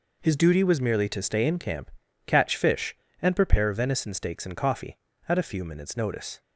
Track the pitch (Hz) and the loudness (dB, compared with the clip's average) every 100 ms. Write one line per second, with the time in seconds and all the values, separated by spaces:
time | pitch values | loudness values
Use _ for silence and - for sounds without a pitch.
0 | _ _ 165 147 170 175 190 156 123 110 | _ _ 0 4 4 6 4 2 2 2
1 | 104 104 - 107 127 175 - 78 - - | 0 -2 -2 0 0 0 -4 -6 -8 -18
2 | _ _ - 147 - - 165 85 - - | _ _ 2 2 2 0 0 0 -6 -12
3 | _ _ 180 185 190 - 107 101 127 135 | _ _ 0 2 4 4 4 -2 -2 -4
4 | 107 95 90 85 95 90 139 120 - - | -6 -8 -8 -8 -10 -4 -2 -2 -8 -16
5 | _ _ - 175 - 95 85 76 73 - | _ _ -4 -2 -2 -6 -6 -8 -8 -4
6 | 107 80 - - _ | -4 -6 -12 -16 _